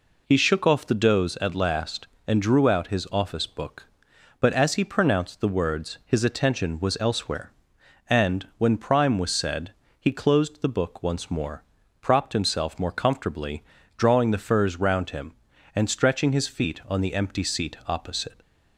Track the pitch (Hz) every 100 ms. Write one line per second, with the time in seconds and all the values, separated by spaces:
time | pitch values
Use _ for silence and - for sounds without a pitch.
0 | _ _ _ 135 - 190 160 147 - 110
1 | 110 104 87 - 98 92 92 78 76 -
2 | - _ - 107 101 135 135 92 - 98
3 | - 101 98 80 - - 73 - - _
4 | _ _ - _ 127 123 147 - 190 -
5 | 175 95 87 - 107 92 82 78 80 -
6 | _ 117 117 - 135 123 87 80 95 -
7 | 113 117 - 73 - _ _ _ _ _
8 | _ 120 95 92 - _ 117 110 - 139
9 | 143 101 87 - 78 76 85 _ _ _
10 | 143 - - 147 151 - 143 113 85 -
11 | 87 85 - 82 73 76 _ _ _ _
12 | - 131 - 110 92 - 78 - 90 -
13 | 127 135 - 78 73 76 _ _ _ -
14 | 117 123 117 104 - 110 101 85 98 95
15 | 90 78 73 _ _ _ _ 104 107 -
16 | 131 131 143 139 135 - 82 - - 98
17 | 95 98 98 - 92 - 80 - - 82
18 | - - - - _ _ _